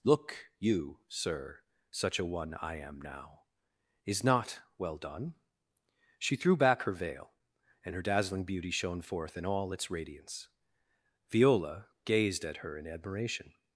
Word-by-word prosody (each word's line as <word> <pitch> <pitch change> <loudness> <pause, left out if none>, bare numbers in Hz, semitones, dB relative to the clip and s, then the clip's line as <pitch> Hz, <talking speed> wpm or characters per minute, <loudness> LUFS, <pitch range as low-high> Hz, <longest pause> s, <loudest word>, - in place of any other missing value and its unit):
Look 150 0 +3
you, - - 0
sir, - - -4 0.3
such - - 0
a 90 - -1
one 85 -2 -5
I 80 0 -6
am 70 -1 -12
now. 70 -1 -13 0.6
Is 100 +1 0
not 125 -3 +4 0.2
well - - -4
done?" 155 +7 -8 0.8
She - - +2
threw 185 +1 +5
back 130 -5 +7
her - - 0
veil, 90 - -6 0.6
and 90 - -6
her 95 - -4
dazzling 100 -1 +1
beauty 90 -1 -5
shone 90 0 -1
forth 80 0 -6
in 90 - -6
all 100 0 -1
its 95 - -4
radiance. 80 -3 -8 0.8
Viola 110 - +5 0.2
gazed 105 -5 +3
at - - -5
her - - -8
in 75 - -11
admiration. 95 +8 -5
95 Hz, 150 wpm, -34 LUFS, 85-110 Hz, 0.8 s, back